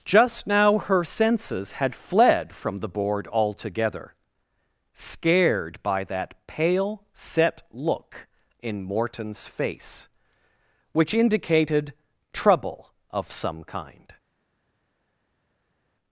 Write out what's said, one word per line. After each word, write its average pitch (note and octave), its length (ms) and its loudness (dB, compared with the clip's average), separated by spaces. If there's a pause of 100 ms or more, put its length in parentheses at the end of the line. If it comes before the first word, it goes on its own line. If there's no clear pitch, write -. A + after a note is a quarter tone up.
Just - 440 4
now G#3 320 4
her F#3+ 240 0
senses F#3 680 -2
had C3 200 0
fled F3 600 2
from G2+ 220 -4
the G2 100 -4
board G2+ 400 -2
altogether, G#2+ 880 -2 (760)
scared C#3 920 0
by G2 220 0
that - 420 -8
pale, F#3 680 -2
set - 580 0
look - 560 -6 (340)
in G#2 220 -6
Morton's G#2+ 640 -4
face, - 600 -6 (840)
which D#3 220 2
indicated D#3+ 800 2 (400)
trouble - 600 0 (160)
of G2 220 -4
some D#2+ 320 -6
kind. - 500 -12 (2000)